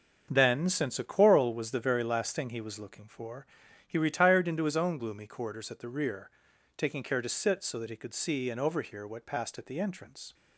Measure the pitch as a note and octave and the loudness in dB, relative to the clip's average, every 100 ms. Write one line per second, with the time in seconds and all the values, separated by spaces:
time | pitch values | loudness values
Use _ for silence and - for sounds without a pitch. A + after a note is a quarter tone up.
0 | _ _ _ C3+ C3 B2+ F3+ - C#3 - | _ _ _ 6 6 6 0 0 -2 -2
1 | A#2+ - G#3+ F3 B2 A2+ A2+ B2 C3 A#2+ | -4 6 8 8 6 -2 -4 -2 0 0
2 | A#2 A#2 A2+ - B2+ A#2 A2 G#2 G2+ - | 2 -2 -2 -6 -6 -8 -8 -10 -12 -16
3 | G#2+ - A2+ B2+ - - - - _ E3 | -20 -14 -12 -12 -16 -20 -20 -20 _ 0
4 | D#3 - F3+ F#3 F3 D#3+ D#3 D#3 F3 D#3 | 0 4 6 6 4 0 0 2 0 -2
5 | A2+ G#2 G#2 - A2+ G#2+ - A2+ A#2+ C3+ | -6 -8 -12 -8 -8 -6 -12 -10 -8 -4
6 | C#3 F#2+ G2 _ _ _ _ - D3+ C#3+ | -4 -4 -12 _ _ _ _ -6 -4 -4
7 | - C3 A#2 - G#3 F#3 - A#2+ A2+ A2+ | -2 -2 -2 -2 0 0 -4 -8 -8 -10
8 | A#2+ - - C#3+ B2+ A#2 D3 E3+ A2+ G#2 | -10 -8 -4 -2 -2 -2 -2 -2 -6 -10
9 | G#2 A2+ - C3 A2+ - - C#3 G3+ F3+ | -10 -12 -8 -6 -6 -10 -10 -6 -6 -6
10 | - - - - _ | -16 -18 -18 -20 _